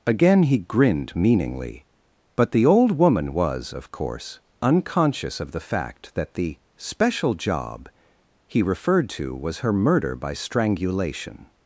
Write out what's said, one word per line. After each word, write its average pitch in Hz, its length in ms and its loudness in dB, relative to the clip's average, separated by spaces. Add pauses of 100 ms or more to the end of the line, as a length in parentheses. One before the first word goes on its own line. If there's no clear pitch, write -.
Again 175 360 6
he 139 140 4
grinned 98 580 0
meaningly; 65 720 0 (520)
but 120 160 0
the 117 120 4
old 214 280 4
woman 107 420 2
was, 71 400 -2
of - 180 -12
course, - 500 -10 (200)
unconscious 151 800 0
of 71 120 -8
the - 140 -8
fact 71 460 -6
that - 220 -6
the 82 240 -4 (180)
"special - 560 -2
job" 64 560 -6 (580)
he 123 140 0
referred 120 480 0
to 65 260 -8
was 76 260 -6
her 113 120 0
murder 101 420 2
by 71 200 -8
strangulation. 92 1120 -4 (180)